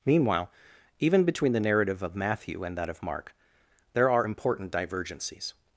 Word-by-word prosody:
Meanwhile, 120 - +4 0.5
even 185 +5 +6
between 160 -7 +2
the 115 - +2
narrative 105 -3 +2
of 90 0 -6
Matthew 100 -1 -3
and 90 0 -7
that 85 -1 -3
of 85 - -10
Mark, - - -7 0.6
there 125 +2 +5
are 120 -2 +4
important 110 -3 -3
divergencies. 90 0 -5
105 Hz, 155 wpm, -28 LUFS, 90-125 Hz, 0.6 s, even